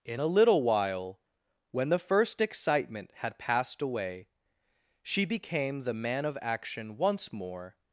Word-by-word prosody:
In 115 Hz, +4 st, -6 dB
a 150 Hz, -, +1 dB
little 205 Hz, -, +7 dB
while, 95 Hz, -4 st, 0 dB, 0.5 s
when 130 Hz, +3 st, -1 dB
the 175 Hz, +1 st, +4 dB
first 205 Hz, +5 st, +2 dB
excitement 130 Hz, -, 0 dB
had -, -, -6 dB
passed 120 Hz, +4 st, -1 dB
away, 95 Hz, -10 st, -5 dB, 0.7 s
she 200 Hz, 0 st, +1 dB
became 145 Hz, -11 st, -3 dB
the 125 Hz, -1 st, -2 dB
man 120 Hz, +5 st, -3 dB
of 150 Hz, -2 st, -3 dB
action 115 Hz, -1 st, -5 dB
once 200 Hz, -, 0 dB
more. 90 Hz, -3 st, -10 dB
125 Hz, 145 wpm, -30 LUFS, 110-170 Hz, 0.7 s, little